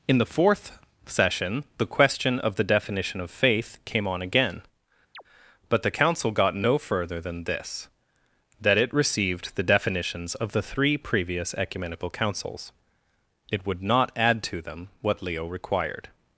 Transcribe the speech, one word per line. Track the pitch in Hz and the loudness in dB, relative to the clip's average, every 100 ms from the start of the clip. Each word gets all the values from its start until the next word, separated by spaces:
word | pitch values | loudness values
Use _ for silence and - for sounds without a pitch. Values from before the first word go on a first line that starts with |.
| - | 4
In | 131 | 2
the | |
fourth | 110 - 190 202 - - _ _ - | 4 4 4 4 -4 -20 _ _ -6
Session | - 92 - 92 120 - - | 2 2 2 -2 -4 -6 -4
the | 110 | -2
question | - 139 - 135 123 | 4 4 4 -2 0
of | 107 | -2
the | 98 | -2
definition | 98 104 - 98 - 95 | 2 2 2 -4 -4 -6
of | 90 | -10
faith | - 131 107 - - | 2 4 4 -2 -14
came | - 113 101 | -4 -2 -2
on | 90 | -4
again, | 92 131 117 87 - _ _ _ _ - _ - - _ _ | 0 2 2 -4 -16 _ _ _ _ -20 _ -20 -20 _ _
but | 113 | 0
the | 104 | 0
Council | - 156 165 113 | 2 2 2 0
got | 107 98 | 2 2
no | 87 110 147 | 2 0 0
further | - 95 87 85 | 0 -2 -2 -6
than | 87 85 | -6 -6
this, | 85 85 - - - _ _ _ _ _ _ _ | -4 -6 -6 -12 -14 _ _ _ _ _ _ _
that | 104 101 | 4 4
it | 123 | 4
received | 147 143 - 98 90 - | 2 2 0 0 -2 -4
the | - | -4
definitions | 92 101 - 92 - 87 85 | 4 4 4 -2 -4 -6 -8
of | - 113 | -6 -2
the | 110 | -2
three | - - 139 147 | -2 0 0 0
previous | - 104 87 87 85 | 0 0 0 -4 -4
Ecumenical | - 95 92 87 82 90 | -4 -4 -4 -6 -6 -8
Councils; | - 110 98 - - - _ _ _ _ _ _ _ _ | -2 -2 -2 -8 -10 -16 _ _ _ _ _ _ _ _
it | 104 | -4
would | 95 90 | -2 -4
not | 98 123 127 - | 2 2 2 2
add | 113 113 | 2 2
to | - 87 | -2 -8
them | 82 78 87 _ | -8 -12 -14 _
what | 104 101 | -2 -2
Leo | 90 82 | -2 -4
required. | 82 90 - 95 82 - - _ _ | -6 -8 -2 -2 -2 -6 -16 _ _